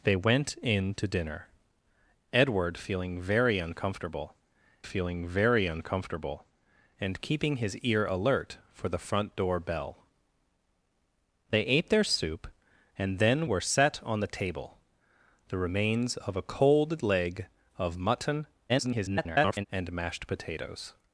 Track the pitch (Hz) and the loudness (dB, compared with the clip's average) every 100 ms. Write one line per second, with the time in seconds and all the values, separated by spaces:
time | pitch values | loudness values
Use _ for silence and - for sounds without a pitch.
0 | - 98 110 127 147 - 123 101 95 95 | 4 4 4 4 2 -4 0 2 2 -2
1 | 101 95 78 76 - _ _ _ _ _ | -2 -2 -2 -8 -14 _ _ _ _ _
2 | _ _ _ 120 139 101 87 85 - 92 | _ _ _ 4 4 4 0 -4 -4 -2
3 | 90 90 90 107 123 98 82 82 98 95 | -2 -4 0 4 4 2 -2 -2 -4 -4
4 | 87 78 71 _ _ _ _ _ - 98 | -6 -6 -8 _ _ _ _ _ -6 -4
5 | 87 87 87 92 113 120 90 80 - 95 | -2 -4 -2 2 4 4 2 -2 -2 -4
6 | - 85 73 71 _ _ _ _ _ _ | -2 -6 -6 -8 _ _ _ _ _ _
7 | 98 92 - 151 156 135 110 - 123 107 | -6 -4 -4 -2 -2 -2 -4 -2 0 2
8 | 98 92 113 113 - - _ - 92 87 | 2 0 0 0 -2 -16 _ -8 -4 -4
9 | - 104 104 - 92 90 87 82 69 - | -2 -2 -2 -2 -2 0 -2 -6 -6 -12
10 | _ _ _ _ _ _ _ _ _ _ | _ _ _ _ _ _ _ _ _ _
11 | _ _ _ _ _ 107 107 139 - 214 | _ _ _ _ _ 0 4 2 4 2
12 | 202 - 80 78 - - _ _ _ - | 2 0 -2 -4 -10 -18 _ _ _ -4
13 | 95 95 107 139 160 92 - - 147 - | -2 4 4 4 2 0 0 4 4 2
14 | 117 110 104 - 95 76 64 - _ _ | -4 -2 -2 -2 -4 -4 -10 -18 _ _
15 | _ _ _ _ _ 95 90 98 107 113 | _ _ _ _ _ -4 0 2 2 0
16 | 123 - - 92 - - 139 151 151 160 | -2 -4 -4 -6 -6 4 6 6 2 -2
17 | 107 95 87 95 98 _ _ - 90 87 | 2 2 2 -4 -12 _ _ -4 -4 0
18 | 92 120 - 151 151 _ - 131 123 113 | 0 0 0 -4 -6 _ -2 0 0 -2
19 | 92 98 - 82 156 - 101 95 87 87 | -2 -2 0 2 2 0 -4 -4 -4 -4
20 | 85 - - 92 - 80 64 - - _ | -4 -6 -6 -6 -6 -6 -8 -10 -14 _
21 | _ | _